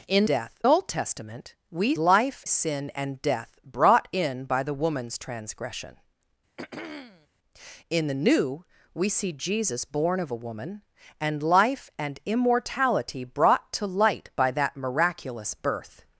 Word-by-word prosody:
In 200 +2 +4
death - - -2
Old 310 +9 +5
Testament, - - -6
we 195 - +1
life 200 +10 +4
sin 145 -3 -1
and 140 -1 -6
death 130 -6 -3
brought 145 - +5
in 140 -8 -2
by 130 0 0
the 145 +1 -4
woman's 135 -5 -3
transgression. 115 -3 -9 1.9
In 165 -1 0
the 140 - -2
New, 140 +2 +2 0.3
we 185 +5 0
see 195 -3 -1
Jesus 175 - -2
born 165 +6 -1
of 165 -7 -6
a 120 0 -6
woman, 120 - -10 0.4
and 150 -1 -3
life 195 - +4
and 145 -2 -6
immortality 245 - +1
brought 125 +4 +3
to 205 - -2
light 200 +1 +1
by 130 -2 +3
that 140 0 -1
miraculous 130 -4 -2
birth. - - -6
155 Hz, 135 wpm, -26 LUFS, 135-195 Hz, 1.9 s, Old